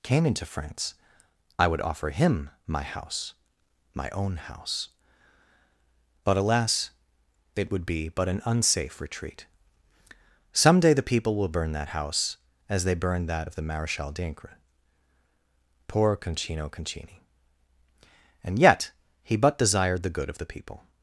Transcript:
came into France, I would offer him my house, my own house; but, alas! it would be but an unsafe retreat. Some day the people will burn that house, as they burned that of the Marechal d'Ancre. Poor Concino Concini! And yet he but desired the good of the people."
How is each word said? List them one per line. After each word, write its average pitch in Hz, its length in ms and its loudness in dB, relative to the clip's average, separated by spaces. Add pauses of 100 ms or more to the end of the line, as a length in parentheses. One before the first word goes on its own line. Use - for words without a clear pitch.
came 151 220 4
into 117 200 0
France, - 500 -8 (640)
I 87 80 6
would 82 140 0
offer 78 280 -4
him 82 400 2 (160)
my 76 180 -4
house, - 500 -10 (600)
my - 160 -6
own 98 280 -4
house; - 520 -10 (1300)
but, 98 140 4
alas! 113 520 2 (680)
it 98 160 -2
would 92 140 -2
be 80 240 -4
but 90 200 -2
an 95 160 -2
unsafe 113 540 0
retreat. - 460 -12 (1040)
Some 175 280 6
day 165 140 8
the 135 100 4
people 110 320 0
will 101 140 0
burn 80 240 0
that 73 160 -6
house, - 480 -4 (300)
as 95 160 -2
they 92 120 2
burned 90 340 -2
that 80 200 -4
of - 80 -12
the 80 80 -6
Marechal 78 500 -4
d'Ancre. 80 460 -8 (1300)
Poor 107 280 2
Concino 80 540 -6
Concini! - 520 -12 (1200)
And 95 160 -2
yet 156 320 8 (320)
he 110 140 0
but 135 220 4
desired 92 440 2
the 85 140 -4
good 69 120 -2
of 78 80 -12
the 82 80 -8
people." - 400 -16 (180)